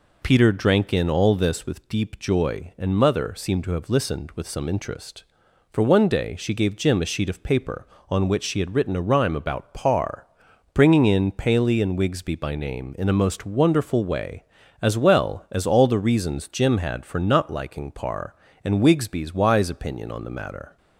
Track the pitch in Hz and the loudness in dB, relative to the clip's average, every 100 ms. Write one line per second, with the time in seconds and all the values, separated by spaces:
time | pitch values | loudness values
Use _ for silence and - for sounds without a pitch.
0 | _ _ - 127 120 98 101 98 101 92 | _ _ 2 6 6 4 2 2 2 0
1 | 85 80 104 101 87 82 - 80 _ 110 | 2 2 2 4 0 -2 -8 -12 _ -6
2 | 107 - - 92 78 55 90 - 92 95 | -4 -8 -2 0 0 -4 -12 -8 -2 2
3 | 143 113 62 - - 92 85 85 87 127 | 2 0 -6 -8 -4 -2 -2 -6 -2 -2
4 | - 67 71 - 85 - 76 98 - - | -2 -8 -8 -10 -8 -6 -4 -4 -6 -12
5 | - - _ _ _ _ _ - 113 196 | -14 -20 _ _ _ _ _ -2 2 4
6 | 208 90 57 90 - 107 104 104 156 107 | 4 0 -4 -8 -6 -2 -2 0 0 0
7 | - - 92 - - 135 - - - - | 0 -2 -4 -4 -2 -2 -2 -12 -12 -20
8 | _ 95 95 101 - 104 87 120 - 92 | _ 0 2 0 -2 -4 -2 -2 -2 -2
9 | 90 139 107 78 76 64 - - 139 107 | 0 0 2 -2 -4 -8 -10 -4 0 0
10 | 50 - _ _ _ _ _ - 147 160 | -2 -8 _ _ _ _ _ 4 6 8
11 | 117 95 95 - 120 117 120 113 101 90 | 6 4 2 -2 0 2 2 0 0 0
12 | 95 92 - 80 73 73 71 64 65 69 | -2 -2 -6 -6 -4 -4 -6 -8 -10 -4
13 | 95 98 95 - 101 107 165 156 - 123 | 0 2 2 -2 -6 0 2 2 0 -2
14 | 92 73 50 - _ _ - _ 113 107 | 0 -4 -6 -12 _ _ -20 _ -2 2
15 | 160 175 55 50 - 95 87 113 127 110 | 4 4 2 -6 -6 -4 2 4 4 4
16 | 107 117 87 71 - - 131 113 82 62 | 2 0 -2 -6 -8 -2 0 2 -2 -6
17 | - 87 95 147 - 78 67 - 71 - | -6 -4 0 0 0 -8 -8 -10 -12 -8
18 | 64 50 50 _ _ _ 101 101 131 160 | -8 -6 -10 _ _ _ -2 4 4 4
19 | 110 87 78 92 107 110 90 80 - 64 | 0 -6 -6 0 2 2 0 -4 -8 -8
20 | 57 57 58 62 50 50 50 _ _ | -10 -10 -10 -10 -10 -12 -16 _ _